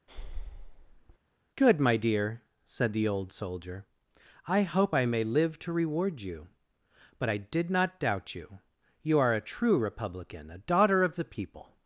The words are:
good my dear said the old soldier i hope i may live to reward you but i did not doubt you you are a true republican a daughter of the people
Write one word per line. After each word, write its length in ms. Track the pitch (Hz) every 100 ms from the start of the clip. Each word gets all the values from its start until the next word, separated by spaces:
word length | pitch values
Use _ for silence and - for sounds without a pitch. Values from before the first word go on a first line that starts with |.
| _ - - - - - - - - - - - _ _ _ -
good 240 | 269 160
my 180 | 131 113
dear 440 | 113 107 104 113 _ _
said 300 | - - 120
the 140 | 107 107
old 240 | 98 95
soldier 540 | - 92 90 90 95 - _ _ _ - - -
i 160 | 196
hope 320 | 185 170 196
i 100 | 143
may 180 | 123 117
live 380 | 110 131 165 156
to 120 | -
reward 500 | 170 165 151 196 143
you 260 | 98 80 78 _ _ _ _ _ - _
but 100 | 123
i 80 | 104
did 320 | 101 165 170
not 300 | 185 185 _
doubt 340 | 131 98 -
you 260 | 90 78 98 _ _ _ _
you 180 | 156 151
are 140 | 127
a 80 | 110
true 360 | - - 233 165
republican 720 | 107 - 107 90 87 85 78
a 100 | 90
daughter 440 | - 175 208 190
of 120 | 180 -
the 100 | 160
people 500 | - 95 - - _